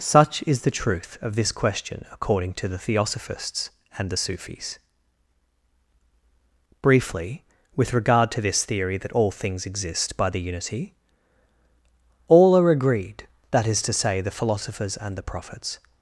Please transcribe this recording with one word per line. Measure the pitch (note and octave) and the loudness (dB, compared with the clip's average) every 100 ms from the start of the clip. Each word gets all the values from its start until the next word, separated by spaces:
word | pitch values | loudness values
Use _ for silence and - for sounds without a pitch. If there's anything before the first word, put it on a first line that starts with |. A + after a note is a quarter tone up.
Such | - D3+ D3+ - - | 6 6 6 0 -2
is | C3 | 0
the | C#3 | 0
truth | - B2 F2 - - | 0 -2 -4 -6 -10
of | A#2 | -6
this | G#2 G#2+ | -2 -2
question | - A2 - - - - | 0 -2 -2 -10 -14 -14
according | - - G2+ F2+ | -10 0 0 0
to | - G2 | -6 -6
the | F#2 | -6
Theosophists | - G#2+ G#2 - - - - - - _ _ - | -2 0 0 -4 -10 -10 -8 -8 -10 _ _ -8
and | G2 | -4
the | |
Sufis. | F#2 - F2+ - - - - _ _ _ _ _ _ _ _ _ _ _ _ _ _ _ _ _ _ _ _ | -4 -4 -8 -10 -12 -12 -14 _ _ _ _ _ _ _ _ _ _ _ _ _ _ _ _ _ _ _ _
Briefly, | C#3 C3 - F2+ F2 C#3+ _ _ _ | 4 4 4 -8 -8 -12 _ _ _
with | - A#2 | -2 0
regard | B2 A2 A#2 A#2 | 2 4 4 4
to | - | 0
this | G#2 - | -2 -2
theory | - G#2 F#2 F#2+ | -4 -4 -2 -4
that | - | -2
all | A#2+ G#2 | 0 0
things | - G2+ F#2 F#2+ | 0 -6 -4 -8
exist | G2+ F#2 E2 - - | -8 -6 -6 -6 -2
by | F#2+ | -2
the | F2+ | -2
Unity, | F2+ F2 - A2 G3 _ _ _ _ _ _ _ _ _ _ _ _ _ _ | -6 -8 -8 -8 -8 _ _ _ _ _ _ _ _ _ _ _ _ _ _
all | E3 F#3 F#3 | 8 10 8
are | F3 | 6
agreed | D3 C3 A2+ F#2+ - - _ _ | 4 2 0 -4 -14 -20 _ _
that | B2+ A2 | 0 2
is | G#2+ | -2
to | - | -2
say, | A2+ A2+ F#2+ | -2 -2 -2
the | F#2+ | -4
philosophers | - A#2 G#2 - - G2+ - | -4 -2 -2 -6 -8 -8 -8
and | G#2 F#2 | -8 -8
the | |
Prophets. | - F2+ - - - - _ _ | -8 -10 -12 -14 -12 -14 _ _